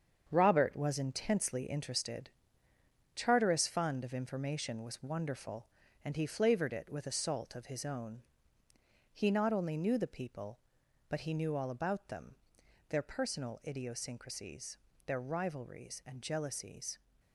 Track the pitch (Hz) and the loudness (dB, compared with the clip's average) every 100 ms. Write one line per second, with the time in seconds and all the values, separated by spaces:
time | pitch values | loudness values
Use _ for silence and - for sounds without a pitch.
0 | _ _ _ 156 190 160 135 - 147 139 | _ _ _ 6 8 8 6 2 0 0
1 | 135 - - 208 - 127 - 147 - 123 | -2 -2 0 2 2 -2 -2 -4 -2 -4
2 | - 117 135 _ _ _ _ _ _ _ | -2 -6 -10 _ _ _ _ _ _ _
3 | _ - - 240 208 160 - - 170 131 | _ -2 6 6 8 4 2 2 0 0
4 | 123 127 123 135 139 147 - 113 117 - | -2 -4 -4 -4 -2 -2 -4 -4 -6 -8
5 | 131 160 156 131 - 107 - _ _ _ | -4 -2 -2 -4 -6 -8 -10 _ _ _
6 | 147 143 151 - 220 220 143 117 - 147 | -6 -2 -2 4 4 6 2 -2 -4 -6
7 | 139 - - 135 - 123 117 127 147 135 | -4 -2 0 -2 -4 -10 -8 -6 -4 -4
8 | 113 117 - _ _ _ _ _ _ _ | -6 -10 -16 _ _ _ _ _ _ _
9 | _ - 208 202 220 214 170 156 185 247 | _ 0 4 4 4 2 2 2 2 2
10 | 185 - 123 - 104 117 _ _ _ _ | 2 -2 -8 -6 -8 -10 _ _ _ _
11 | _ 151 160 156 160 147 131 127 170 202 | _ -4 -2 0 0 0 -2 -2 0 -2
12 | - 87 62 - _ _ _ _ _ 151 | -4 -10 -10 -20 _ _ _ _ _ -2
13 | - - 262 - 123 113 - 139 123 120 | -2 -4 -2 -2 -4 -6 -6 -4 -4 -6
14 | - 120 - - 101 73 - - _ _ | -8 -8 -10 -10 -10 -10 -12 -12 _ _
15 | - 131 127 165 185 147 120 98 120 - | -4 -2 -2 -2 -2 -4 -10 -12 -12 -12
16 | - 131 - 156 143 - 104 - - - | -10 -10 -2 -2 -2 -6 -10 -10 -10 -10
17 | _ _ _ | _ _ _